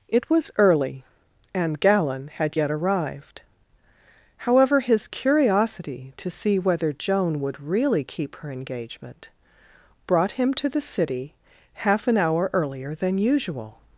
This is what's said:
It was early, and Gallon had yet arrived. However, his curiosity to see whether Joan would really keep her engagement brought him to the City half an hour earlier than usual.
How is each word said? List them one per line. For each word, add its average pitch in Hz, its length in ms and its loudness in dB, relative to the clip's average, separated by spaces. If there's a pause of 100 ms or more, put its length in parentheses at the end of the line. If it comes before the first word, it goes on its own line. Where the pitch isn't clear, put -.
It - 220 0
was 320 280 2
early, 143 480 2 (480)
and 165 260 -2
Gallon 147 480 2
had 156 300 -4
yet 151 160 0
arrived. 151 720 -4 (1000)
However, 262 380 4
his 226 260 0
curiosity 208 1080 0
to 180 140 -6
see 202 280 0
whether 170 340 0
Joan 175 480 0
would 139 200 -4
really 180 440 0
keep - 320 -8
her 147 140 -10
engagement 127 800 -10 (800)
brought 180 240 2
him 262 220 0
to 277 160 -2
the 294 100 -2
City 139 540 -4 (400)
half 208 320 0
an 233 100 2
hour 165 360 2
earlier 139 420 -2
than 190 240 -2
usual. 196 640 -2 (160)